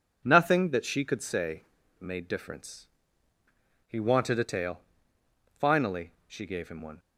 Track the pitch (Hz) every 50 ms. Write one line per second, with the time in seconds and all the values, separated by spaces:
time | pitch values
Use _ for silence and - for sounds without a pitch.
0 | _ _ _ _ _ 123 151 175 170 - 180 180 185 170 135 117 - - - 143
1 | 143 - 139 107 - - - 98 87 80 80 82 - _ _ _ _ _ _ _
2 | 95 92 90 90 87 90 107 90 - - 82 71 - - - - - _ _ _
3 | _ _ _ _ _ _ _ _ _ _ _ _ _ _ _ _ _ _ - 113
4 | 104 110 127 127 123 - 123 110 117 - - 95 87 90 87 - _ _ _ _
5 | _ _ _ _ _ _ _ _ _ _ _ _ - 143 156 156 131 104 92 87
6 | 85 85 _ _ _ _ - - 107 85 95 87 82 - 87 78 76 78 78 76
7 | _ _ _